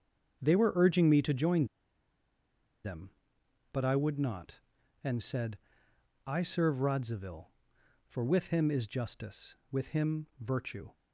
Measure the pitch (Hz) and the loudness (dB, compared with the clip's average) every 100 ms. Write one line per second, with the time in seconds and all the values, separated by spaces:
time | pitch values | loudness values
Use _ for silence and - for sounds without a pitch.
0 | _ _ _ _ 127 185 226 180 180 180 | _ _ _ _ 2 4 4 6 6 6
1 | 160 151 143 131 160 175 127 _ _ _ | 6 6 4 0 2 2 0 _ _ _
2 | _ _ _ _ _ _ _ _ 101 82 | _ _ _ _ _ _ _ _ -10 -10
3 | 92 _ _ _ _ _ _ 139 131 139 | -14 _ _ _ _ _ _ -4 -2 0
4 | 151 143 139 95 - - _ _ _ _ | -2 -2 -4 -4 -12 -20 _ _ _ _
5 | 139 120 - 127 117 107 _ _ _ _ | -6 -4 -4 -4 -6 -8 _ _ _ _
6 | _ _ - 151 180 - 165 131 139 139 | _ _ -6 -4 -2 2 2 2 0 0
7 | 117 110 95 80 - _ _ _ _ _ | -2 -6 -6 -10 -16 _ _ _ _ _
8 | _ - 120 180 - 170 151 143 110 127 | _ -4 0 0 2 2 2 0 -2 -4
9 | 117 - 107 - - - _ 135 131 156 | -6 -8 -12 -12 -16 -18 _ -6 -2 -2
10 | 156 156 151 _ 110 131 - 101 - _ | 0 -2 -8 _ -4 -4 -4 -12 -14 _
11 | _ | _